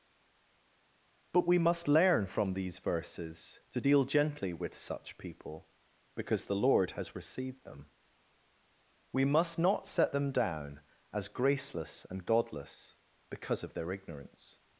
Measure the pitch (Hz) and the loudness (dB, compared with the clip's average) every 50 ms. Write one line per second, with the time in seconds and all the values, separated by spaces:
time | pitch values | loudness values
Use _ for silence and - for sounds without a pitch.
0 | _ _ _ _ _ _ _ _ _ _ _ _ _ _ _ _ _ _ _ _ | _ _ _ _ _ _ _ _ _ _ _ _ _ _ _ _ _ _ _ _
1 | _ _ _ _ _ _ - 185 175 170 180 175 165 170 175 - - 147 143 156 | _ _ _ _ _ _ 2 2 4 4 4 4 4 4 2 2 2 4 4 6
2 | 180 190 165 120 98 95 - - 104 95 92 98 92 92 87 - - 98 87 82 | 6 6 4 2 2 0 0 0 0 0 0 -2 -2 -4 -4 -4 -2 -2 -2 0
3 | 80 - - - 85 82 82 - - - - - _ _ - 127 107 139 143 143 | 0 -2 -4 -2 -4 -6 -2 -2 -2 -2 -4 -8 _ _ -6 -2 2 4 4 4
4 | 131 - - 147 147 156 143 - - 92 87 80 87 82 - - - - 76 - | 4 4 2 2 2 2 -2 -4 -4 -4 -4 -4 -6 -6 -2 -2 -2 -2 -2 -6
5 | - - - - - 90 80 _ - 76 78 82 - _ _ _ _ _ _ _ | -8 -16 -14 -10 -10 -10 -10 _ -12 -12 -12 -12 -14 _ _ _ _ _ _ _
6 | _ _ _ - 107 - 113 101 - - 98 101 113 135 127 104 95 - - - | _ _ _ -8 0 0 0 0 2 0 0 2 4 4 4 4 2 0 -2 -6
7 | 95 - - 92 - - - - 131 131 127 - _ - - 71 69 - _ _ | -6 -6 -4 -4 -2 -2 -2 -2 -4 -6 -8 -10 _ -16 -16 -16 -18 -20 _ _
8 | _ _ _ _ _ _ _ _ _ _ _ _ _ _ _ _ _ _ _ _ | _ _ _ _ _ _ _ _ _ _ _ _ _ _ _ _ _ _ _ _
9 | _ _ - 131 135 139 143 156 175 - - - 165 185 - - - - - - | _ _ -2 0 0 4 2 2 2 2 0 2 2 2 2 2 0 2 4 4
10 | 160 - - 143 143 139 127 131 113 92 82 76 73 71 73 76 _ _ _ _ | 2 2 2 0 0 2 2 0 0 0 -2 -4 -6 -8 -10 -14 _ _ _ _
11 | _ _ - 104 95 - _ - 123 139 143 135 - - - 87 78 - - - | _ _ -4 -4 -4 -4 _ 0 2 2 2 2 0 -2 -2 -2 -4 -4 -4 -6
12 | - - 92 95 87 - 113 117 117 - - 73 71 - - - - - - _ | -4 -6 -8 -8 0 2 2 2 2 0 -6 -10 -6 -4 -4 -4 -4 -8 -12 _
13 | _ _ _ _ _ _ - - - - 120 - - 80 - 87 82 85 95 101 | _ _ _ _ _ _ -12 -10 -4 -2 -2 -2 -2 -6 -6 -6 -4 -4 -4 -6
14 | - - 80 71 69 - _ - - - - - _ _ _ | -8 -12 -12 -12 -12 -14 _ -8 -8 -8 -8 -12 _ _ _